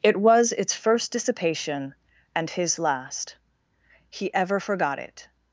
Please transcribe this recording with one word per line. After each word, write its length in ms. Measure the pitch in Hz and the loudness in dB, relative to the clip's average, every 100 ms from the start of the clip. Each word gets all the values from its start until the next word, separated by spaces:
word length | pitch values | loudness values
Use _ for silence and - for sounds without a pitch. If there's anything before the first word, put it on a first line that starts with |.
It 140 | 208 190 | 4 6
was 340 | 214 233 233 | 6 6 4
its 200 | - 190 | 0 -2
first 380 | - 220 233 - | -2 2 2 0
dissipation, 800 | 240 - 233 170 156 - 143 135 - _ _ _ | -2 -2 0 -2 -2 -4 -6 -6 -12 _ _ _
and 160 | 165 165 | -4 -4
his 300 | - 170 - | -2 -2 0
last. 560 | 165 131 131 - - - _ _ _ _ _ _ _ | 0 -2 -6 -12 -12 -16 _ _ _ _ _ _ _
He 240 | - 196 | -6 -2
ever 260 | - 180 196 | 0 0 -2
forgot 400 | - 190 151 139 | -2 -2 -2 -2
it. 280 | - - - _ _ | -10 -16 -20 _ _